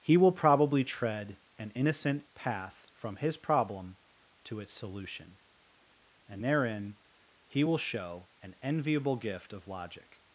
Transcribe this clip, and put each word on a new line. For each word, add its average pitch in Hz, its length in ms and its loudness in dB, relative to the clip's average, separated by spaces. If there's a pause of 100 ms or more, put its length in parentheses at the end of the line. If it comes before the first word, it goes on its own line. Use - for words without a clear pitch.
He 160 140 8
will 185 140 8
probably 147 520 4
tread 107 540 -4 (220)
an 107 160 -8
innocent 143 580 -2
path 98 600 -8
from 101 240 -10
his 156 200 -4
problem 98 600 -2 (480)
to 110 140 -8
its 101 140 -12
solution, 95 640 -12 (880)
and 101 160 -10
therein 113 540 0 (500)
he 143 200 2
will 165 140 2
show 90 500 -6 (160)
an 92 180 -16
enviable 143 540 0
gift 104 380 -6
of 95 120 -14
logic. 90 540 -14 (140)